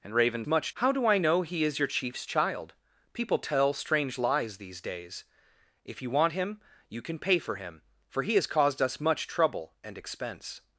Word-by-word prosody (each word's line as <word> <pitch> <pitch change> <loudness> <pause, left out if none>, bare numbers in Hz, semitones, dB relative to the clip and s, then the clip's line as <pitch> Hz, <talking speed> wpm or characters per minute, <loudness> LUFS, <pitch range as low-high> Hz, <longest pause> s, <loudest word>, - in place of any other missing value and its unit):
And 105 - -12
Raven 120 -1 +3
much, 160 +1 +1
"How 255 +2 +3
do 270 -3 0
I 210 -2 +6
know 170 0 +4
he 170 -2 -2
is 150 -1 0
your 140 - +3
Chief's 125 -2 -3
child? - - -1 0.4
People 235 -1 0
tell 140 -1 +2
strange 140 -2 0
lies 115 -4 0
these 95 -3 -12
days. 85 -1 -8 0.6
If - - -11
you 125 - -5
want 155 +5 +3
him 195 +4 -3 0.3
you 115 - -9
can 165 +6 -7
pay 185 +1 +4
for - - -5
him, 90 -5 -11 0.3
for - - -2
he - - 0
has - - +4
caused 145 -3 +2
us 130 +2 0
much 160 0 +1
trouble 155 - 0
and - - -11
expense." - - -8
145 Hz, 200 wpm, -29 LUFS, 120-165 Hz, 0.6 s, I